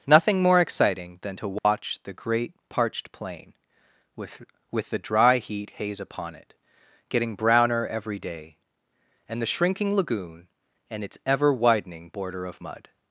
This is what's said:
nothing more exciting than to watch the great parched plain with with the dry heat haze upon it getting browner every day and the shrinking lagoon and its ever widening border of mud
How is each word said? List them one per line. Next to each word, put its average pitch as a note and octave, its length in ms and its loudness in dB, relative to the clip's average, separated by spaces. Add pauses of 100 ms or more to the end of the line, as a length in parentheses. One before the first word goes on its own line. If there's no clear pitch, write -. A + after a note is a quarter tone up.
nothing F3+ 340 6
more F3+ 180 6
exciting F#2 600 0
than F#2+ 160 -8
to G2+ 120 -6
watch G#2 560 -2
the G2 100 -12
great A2+ 400 -4 (160)
parched - 420 -2
plain F#2 400 -12 (640)
with G#2 260 -10 (300)
with A2+ 200 -2
the G#2+ 60 -2
dry A#2 420 4
heat G#2 320 -8
haze G#2 280 -6
upon E2+ 360 -10
it - 180 -20 (560)
getting A#2 260 -2
browner A#2 500 4
every G#2+ 340 -6
day E2 360 -10 (720)
and A#2+ 140 -4
the A2+ 100 -2
shrinking F#3+ 420 0
lagoon F#2 540 -2 (420)
and G#2+ 140 -6
its - 220 -8
ever C#3 260 4
widening G#2+ 560 0
border F#2 380 -8
of F#2 180 -12
mud - 300 -14 (200)